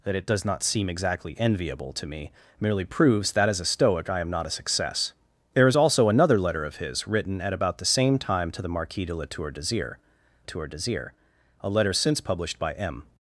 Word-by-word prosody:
That 100 Hz, -, -3 dB
it 95 Hz, -, -4 dB
does 105 Hz, -4 st, 0 dB
not 100 Hz, -3 st, -3 dB
seem 100 Hz, -5 st, +1 dB
exactly 90 Hz, +1 st, -4 dB
enviable 105 Hz, -8 st, -2 dB
to -, -, -6 dB
me 75 Hz, 0 st, -11 dB, 0.3 s
merely 105 Hz, -3 st, -1 dB
proves 105 Hz, -, +3 dB
that 100 Hz, -, +4 dB
as 100 Hz, -4 st, 0 dB
a 90 Hz, -, -8 dB
Stoic -, -, +2 dB
I 95 Hz, -2 st, -1 dB
am 85 Hz, -1 st, -4 dB
not 85 Hz, -2 st, -3 dB
a 80 Hz, -, -9 dB
success." -, -, -1 dB, 0.4 s
There 130 Hz, -1 st, +7 dB
is 130 Hz, -, +5 dB
also 145 Hz, -7 st, +6 dB
another 110 Hz, -2 st, +6 dB
letter 85 Hz, -4 st, -2 dB
of 75 Hz, -, -8 dB
his -, -, -5 dB
written 95 Hz, -3 st, -2 dB
at 100 Hz, -1 st, -3 dB
about -, -, -2 dB
the 90 Hz, -, -9 dB
same 130 Hz, +6 st, +5 dB
time 90 Hz, -8 st, -2 dB
to -, -, -9 dB
the 90 Hz, -, -7 dB
Marquis 85 Hz, +3 st, -5 dB
de 85 Hz, -1 st, -6 dB
La 80 Hz, -3 st, -7 dB
Tour -, -, -8 dB
d'Azyr -, -, -4 dB, 0.5 s
Tour -, -, -9 dB
d'Azyr -, -, -5 dB, 0.5 s
a 100 Hz, -, -4 dB
letter 100 Hz, -2 st, +2 dB
since 150 Hz, -, +3 dB
published 85 Hz, -3 st, -4 dB
by -, -, -3 dB
M. -, -, -7 dB
95 Hz, 215 wpm, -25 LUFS, 85-110 Hz, 0.5 s, There